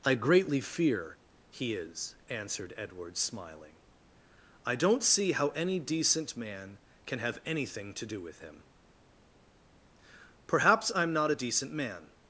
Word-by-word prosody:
"I 135 -1 +5
greatly 145 - +4
fear 165 +5 -1 0.3
he - - -4
is," - - -7
answered - - -6
Edward, 90 -1 -11
smiling. 80 -4 -5 0.9
"I 120 - 0
don't 210 - +3
see 205 -6 +6
how 145 0 +1
any 180 +5 -2
decent 160 0 +2
man 100 -3 -11 0.3
can 130 - -5
have 120 0 -3
anything 130 -10 -5
to - - -6
do 110 -4 -8
with 85 - -14
him." - - -18 1.8
"Perhaps 220 0 +5
I'm 170 -3 +2
not 150 -1 +2
a - - +4
decent 125 0 -1
man." 115 - -7
135 Hz, 135 wpm, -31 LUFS, 100-160 Hz, 1.8 s, see